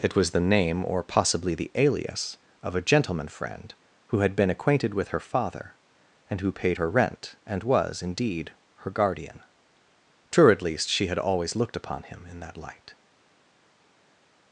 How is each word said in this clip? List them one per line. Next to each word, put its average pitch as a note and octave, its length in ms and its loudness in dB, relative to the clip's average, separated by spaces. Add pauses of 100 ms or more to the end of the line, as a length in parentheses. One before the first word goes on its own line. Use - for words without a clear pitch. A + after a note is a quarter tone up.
It - 140 0
was F2+ 160 4
the F2+ 80 2
name, F2+ 440 2
or F2 200 -2
possibly F2+ 500 0
the E2 220 -6
alias, A#2+ 640 -2 (260)
of F2+ 120 -6
a F#2 60 0
gentleman F2 460 2
friend A1 460 -12 (340)
who A2 120 0
had G2 160 2
been G2+ 140 4
acquainted A#2+ 440 0
with G2 160 -2
her D#2+ 100 -4
father, - 560 -6 (540)
and F#2+ 120 -4
who G2 100 0
paid F2 280 0
her E2+ 120 0
rent, - 460 0 (100)
and G2+ 180 -4
was, A#2 380 0
indeed, F2+ 520 -4 (240)
her - 140 -8
guardian; F#2 500 -2 (920)
true D3 200 10
at F2+ 100 4
least, E2 280 -4
she - 180 0
had F2 120 -2
always F2 360 -2
looked A#2 200 -2
upon - 280 -8
him - 280 -18
in F2 80 -14
that E2 180 -14
light. - 380 -16 (1600)